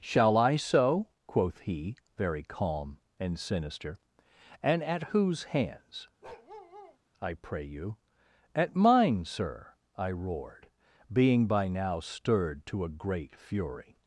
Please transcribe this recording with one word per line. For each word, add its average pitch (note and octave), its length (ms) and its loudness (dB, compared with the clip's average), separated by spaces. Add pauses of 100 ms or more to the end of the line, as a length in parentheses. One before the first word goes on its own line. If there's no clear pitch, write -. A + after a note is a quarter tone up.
"'Shall A2 320 6
I B2 200 6
so?' D3+ 540 2 (180)
quoth F2+ 320 0
he, F2 380 -6 (200)
very E2 240 -2
calm D2+ 580 -6 (200)
and F2+ 180 -4
sinister. D#2+ 600 -6 (640)
'And D#3+ 180 0
at D#3+ 300 -6
whose F#3+ 320 0
hands, - 640 -6 (1160)
I F2+ 120 -6
pray D#2 300 -10
you?' D2 340 -10 (580)
"'At E3 180 -2
mine, G3 500 4
sir,' - 500 -8 (220)
I F#2+ 140 -2
roared, F2 580 -8 (440)
being B2 340 4
by G2+ 220 2
now F#2 320 -2
stirred E2 680 -2
to G2 180 -4
a E2+ 60 -4
great E2+ 460 -6
fury. D#2+ 600 -6 (100)